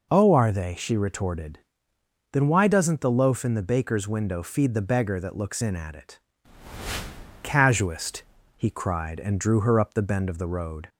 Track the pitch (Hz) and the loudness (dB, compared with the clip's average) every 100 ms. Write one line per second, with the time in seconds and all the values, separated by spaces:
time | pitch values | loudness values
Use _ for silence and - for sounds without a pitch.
0 | _ 175 208 151 113 98 90 87 - 113 | _ 4 6 6 6 2 -4 -6 -2 0
1 | 101 - 95 85 78 78 _ _ _ _ | 0 -2 -4 -4 -8 -14 _ _ _ _
2 | _ _ _ 139 143 175 208 196 165 160 | _ _ _ 0 2 4 4 4 2 0
3 | 131 120 135 123 127 113 90 123 123 110 | 0 4 2 2 -2 -2 0 -2 0 -2
4 | 98 110 104 90 85 - 135 110 92 123 | -2 -4 -2 -4 -4 0 0 0 0 0
5 | 104 92 90 90 101 - 113 90 78 76 | 0 -2 -4 -6 -6 -4 -4 -4 -8 -14
6 | - - _ _ _ - - - - - | -20 -20 _ _ _ -20 -18 -12 -8 -8
7 | - - - - - 147 135 104 95 80 | -8 -14 -18 -16 -2 4 4 4 -2 -4
8 | - - _ _ _ _ 110 - 101 85 | -10 -12 _ _ _ _ -4 -2 -4 -2
9 | 80 80 101 98 107 110 110 113 104 - | -4 -6 -4 -2 2 2 4 2 2 -2
10 | 98 98 95 85 87 87 82 78 80 | -2 -2 -2 -4 -4 -4 -6 -10 -14